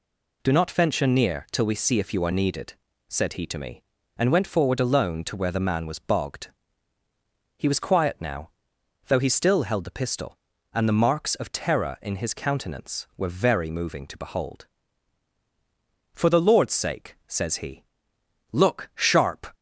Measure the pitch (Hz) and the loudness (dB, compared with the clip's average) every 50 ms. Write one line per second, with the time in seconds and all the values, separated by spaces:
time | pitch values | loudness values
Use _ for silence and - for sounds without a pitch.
0 | _ _ _ _ _ _ _ _ _ 135 135 160 180 - - - 170 160 - - | _ _ _ _ _ _ _ _ _ 4 4 4 4 2 2 2 2 2 2 2
1 | 143 131 127 131 123 92 80 71 - _ - - 117 107 107 - - - 127 107 | 2 2 4 4 2 2 0 -4 -8 _ -2 0 0 0 0 -2 0 0 0 0
2 | 95 - - 95 87 85 87 95 98 95 - - - - - _ _ _ _ _ | 0 0 0 0 0 2 2 2 2 0 0 -2 -10 -12 -14 _ _ _ _ _
3 | _ _ - - 98 - - - 87 - - 76 69 60 62 - _ _ _ _ | _ _ -4 -2 -2 -2 -2 -6 -6 -6 -6 -8 -8 -10 -10 -14 _ _ _ _
4 | _ _ _ - 117 123 143 180 196 - - 170 147 131 131 127 127 120 131 139 | _ _ _ 0 2 2 4 2 0 2 2 2 4 4 2 2 2 2 2 2
5 | 113 87 82 80 82 - - 92 92 90 87 95 95 95 85 82 82 78 80 - | 2 0 -2 -4 -6 -6 -4 -2 -2 -2 0 0 0 0 -2 -2 -4 -6 -10 -10
6 | _ - 107 90 73 73 - - - - _ _ _ _ _ _ _ _ _ _ | _ 0 0 0 0 -4 -8 -14 -18 -18 _ _ _ _ _ _ _ _ _ _
7 | _ _ _ _ _ _ _ _ _ _ _ _ - 143 143 - - - 190 170 | _ _ _ _ _ _ _ _ _ _ _ _ -2 0 0 -2 0 2 2 2
8 | 160 139 - _ 82 76 69 71 78 - _ _ _ _ _ _ _ _ _ _ | 2 0 -2 _ -8 -8 -6 -8 -10 -14 _ _ _ _ _ _ _ _ _ _
9 | _ - 139 127 127 131 - - - 180 202 175 120 95 113 101 85 - _ - | _ 0 2 2 2 2 0 2 2 2 2 2 0 0 -2 -4 -4 -6 _ -6
10 | 131 - - - - - _ _ _ _ _ _ _ _ - 113 113 110 107 107 | -6 -6 -4 -8 -8 -12 _ _ _ _ _ _ _ _ -2 0 2 4 4 4
11 | 117 120 147 151 - - - - - - - - - - 160 123 87 71 65 _ | 4 4 2 0 -4 -6 -6 -6 -6 -8 -8 -6 -2 0 0 2 0 -2 -6 _
12 | - 101 98 92 113 110 - - - 143 139 139 - 90 73 - - - - - | -8 -8 -6 -4 -6 -6 -6 -4 -4 -2 -2 -2 -4 -6 -8 -8 -10 -12 -12 -12
13 | - _ _ - 95 90 87 90 110 123 117 92 82 80 80 85 87 82 - 71 | -12 _ _ -6 -6 -4 -2 2 2 2 4 2 0 -2 -4 -4 -4 -4 -6 -10
14 | 69 - - - - - - 92 78 - - _ - _ _ _ _ _ _ _ | -12 -12 -12 -12 -12 -6 -4 -6 -6 -6 -10 _ -20 _ _ _ _ _ _ _
15 | _ _ _ _ _ _ _ _ _ _ _ _ _ _ _ _ _ _ _ _ | _ _ _ _ _ _ _ _ _ _ _ _ _ _ _ _ _ _ _ _
16 | _ _ _ - - 170 170 170 170 202 233 202 131 - - - - 85 69 - | _ _ _ 0 2 4 4 4 6 6 6 6 4 2 -2 -4 -2 -4 -6 -6
17 | _ - - _ _ _ - - 92 82 - - - 69 65 - _ _ _ _ | _ -20 -20 _ _ _ -4 -4 -4 -4 -4 -6 -8 -10 -12 -14 _ _ _ _
18 | _ _ _ _ _ _ _ _ _ _ - 123 190 170 - - - - _ - | _ _ _ _ _ _ _ _ _ _ 2 2 2 2 2 -4 -16 -16 _ -2
19 | - - - 165 123 90 80 _ - - - _ | 0 4 4 4 2 2 -2 _ -16 -20 -20 _